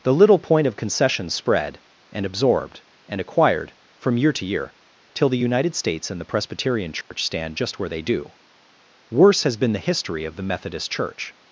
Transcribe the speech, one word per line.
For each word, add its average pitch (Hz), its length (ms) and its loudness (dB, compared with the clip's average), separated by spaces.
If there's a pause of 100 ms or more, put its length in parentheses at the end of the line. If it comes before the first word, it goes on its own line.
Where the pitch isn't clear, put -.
The 127 120 4
little 196 240 8
point 156 260 2
of 120 100 0
concession 120 540 -2
spread, 82 500 0 (320)
and 101 140 -4
absorbed, 95 560 0 (260)
and 101 140 -6
acquired, 92 520 0 (220)
from 120 220 -2
year 143 160 2
to - 120 -6
year, 87 280 -4 (400)
till 143 160 2
the 127 80 0
United 123 380 0
States - 340 -4
and 90 100 -8
the 85 60 -8
Presbyterian 107 680 -4
Church - 320 -8
stand 82 340 -6
just - 220 -4
where 90 120 -6
they 82 120 -6
do. - 320 -2 (760)
Worse 185 340 6
has 123 140 0
been 113 160 2
the 101 160 -2
history 85 360 -4
of 78 120 -8
the 95 100 -6
Methodist 87 460 -6
Church. - 420 -8 (180)